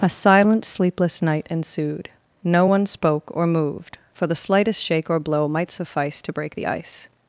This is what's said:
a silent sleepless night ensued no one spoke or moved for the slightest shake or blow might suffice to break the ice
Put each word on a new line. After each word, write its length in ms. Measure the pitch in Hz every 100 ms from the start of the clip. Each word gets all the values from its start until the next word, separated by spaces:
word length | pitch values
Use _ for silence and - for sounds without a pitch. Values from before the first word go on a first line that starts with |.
a 60 | 190
silent 560 | - 202 196 208 220
sleepless 560 | - - 180 - 175 -
night 240 | 165 156 -
ensued 580 | 165 160 - 151 151 - _ _ _
no 220 | 175 175
one 220 | 190 196 202
spoke 380 | - 165 151 -
or 120 | - 170
moved 520 | 165 151 - - - _
for 120 | - 165
the 80 |
slightest 480 | 160 - 196 208 214
shake 280 | - 160 160
or 100 | 165
blow 260 | 156 151 151
might 240 | 160 175
suffice 520 | - 170 156 143 -
to 100 | -
break 240 | 156 151
the 140 | -
ice 420 | - 165 - - - _